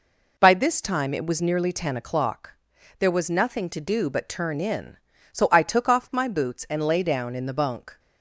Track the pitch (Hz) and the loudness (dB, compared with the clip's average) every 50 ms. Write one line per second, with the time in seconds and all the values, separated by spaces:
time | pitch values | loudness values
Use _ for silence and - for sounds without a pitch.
0 | _ _ _ _ _ _ _ _ - 185 185 185 - 170 - - - - 190 156 | _ _ _ _ _ _ _ _ 6 6 8 6 2 0 0 -2 -4 -2 -2 -2
1 | 139 139 139 - 160 160 165 156 170 170 175 180 175 180 180 - 170 151 127 120 | -2 -2 -2 -4 -4 -4 -4 -2 0 0 0 0 -2 -2 -4 -4 -4 -4 -4 -4
2 | - - - 156 135 113 - _ - - _ _ _ _ _ _ _ - _ _ | -6 -2 -2 0 0 0 -2 _ -18 -20 _ _ _ _ _ _ _ -20 _ _
3 | 196 185 170 180 165 175 170 175 220 247 - 240 185 170 - 165 147 190 208 233 | 0 2 2 2 -2 0 0 0 0 0 -2 -6 -6 -6 -6 -8 -4 -2 -2 0
4 | 190 143 131 127 - - - - 175 165 151 143 175 220 196 113 76 62 - _ | -2 -2 -2 -4 -6 -6 -8 -6 -4 -4 -2 -4 -4 -4 -4 -6 -8 -12 -20 _
5 | _ _ _ _ _ _ _ - 214 - - 170 160 - - - - - 247 247 | _ _ _ _ _ _ _ 0 2 6 6 6 4 4 0 0 2 2 0 0
6 | - - - 254 262 254 196 160 135 123 123 - - - 151 156 151 151 160 180 | 0 -4 -4 -4 -4 -2 -2 -2 -2 -2 -4 -8 -8 -6 -4 -2 0 0 0 0
7 | 185 175 143 127 120 120 123 127 127 135 131 143 147 131 120 - _ - - _ | 0 0 -2 -2 -2 -4 -6 -6 -6 -4 -2 -2 -2 -2 -2 -8 _ -18 -20 _
8 | _ _ _ _ | _ _ _ _